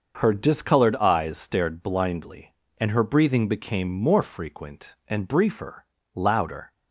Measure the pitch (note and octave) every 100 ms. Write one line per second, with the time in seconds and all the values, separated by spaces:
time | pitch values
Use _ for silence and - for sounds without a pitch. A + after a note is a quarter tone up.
0 | _ - A2+ G#2 C#3+ D3+ - C#3 A#2 G#2+
1 | G2+ E2+ D#2+ D2+ - G2 E2+ E2 G2 F#2
2 | F#2 F2 D2 - - _ _ _ G#2+ A2+
3 | G#2+ D3 D#3 B2+ G#2+ G#2+ - G#2 F2+ F#2
4 | B2 G3+ - - D#2+ - D2+ D2 - _
5 | _ G#2 F#2+ C#3+ G#3+ - - - _ _
6 | _ - G2 A2 D#2+ C#2+ - _ _